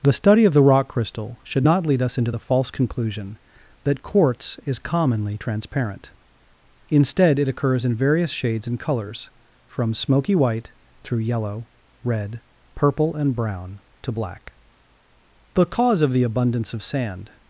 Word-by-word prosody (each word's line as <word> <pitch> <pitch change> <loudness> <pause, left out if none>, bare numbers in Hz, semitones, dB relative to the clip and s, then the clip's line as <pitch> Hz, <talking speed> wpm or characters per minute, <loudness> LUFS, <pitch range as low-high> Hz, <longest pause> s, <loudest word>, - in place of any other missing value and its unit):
The 140 0 +5
study 210 - +7
of 185 -7 +4
the 145 - +8
rock 135 -1 +6
crystal 115 0 -5
should 135 +2 +1
not 165 +3 +4
lead 140 -4 +1
us 125 0 -1
into 120 -1 0
the 115 0 -3
false 130 +2 0
conclusion 110 -5 -4 0.5
that 140 -1 -1
quartz 155 - +1
is 135 -4 -2
commonly 115 -12 -1
transparent. 110 0 -5 0.8
Instead 145 +2 +5
it 145 -1 +1
occurs 130 -1 -1
in 120 - +1
various 150 +7 +1
shades 115 -4 -3
and 120 0 -4
colors 115 -4 -5 0.4
from 115 -3 -3
smoky 135 - +1
white 120 -9 0 0.3
through 120 - -3
yellow, 110 -1 -4 0.4
red, 115 -1 -4 0.3
purple, 150 +2 +1
and 145 -3 0
brown 100 -4 -6 0.2
to 130 - -5
black. 110 -5 -8 1.0
The 180 - +5
cause 235 -2 +1
of 145 -4 +3
the 125 0 +3
abundance 120 0 -1
of 110 - -7
sand 110 -7 -2
125 Hz, 155 wpm, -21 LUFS, 110-140 Hz, 1.0 s, the